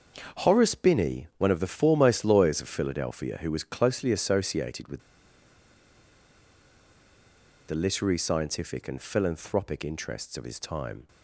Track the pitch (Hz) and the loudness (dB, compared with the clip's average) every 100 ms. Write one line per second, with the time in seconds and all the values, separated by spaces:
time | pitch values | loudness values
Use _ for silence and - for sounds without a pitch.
0 | _ - - - - 220 226 - 180 139 | _ -18 -16 0 4 6 4 4 2 4
1 | 73 64 80 _ 98 87 90 - 151 156 | 0 -2 -10 _ 2 2 0 2 4 6
2 | 131 113 107 104 85 73 - - 69 69 | 6 6 4 6 6 2 -6 -4 -4 -2
3 | 64 - 65 50 80 80 - - 123 127 | -6 -6 -8 -6 -4 -4 -6 0 0 0
4 | 127 101 - 98 95 80 62 - - 69 | -2 -2 0 0 0 -4 -6 -10 -12 -14
5 | _ _ _ _ _ _ _ _ _ _ | _ _ _ _ _ _ _ _ _ _
6 | _ _ _ _ _ _ _ _ _ _ | _ _ _ _ _ _ _ _ _ _
7 | _ _ _ _ _ _ - 80 92 - | _ _ _ _ _ _ -8 -2 -2 0
8 | 101 87 - 82 78 - 85 64 - 67 | 0 0 0 -2 -2 -6 -8 -8 -8 -10
9 | - 110 92 80 - 101 - 76 73 78 | -4 -2 -2 -4 -4 -4 -4 -8 -6 -8
10 | - 53 - - 60 - - 80 62 52 | -8 -10 -10 -12 -12 -14 -10 -8 -8 -12
11 | 60 _ | -18 _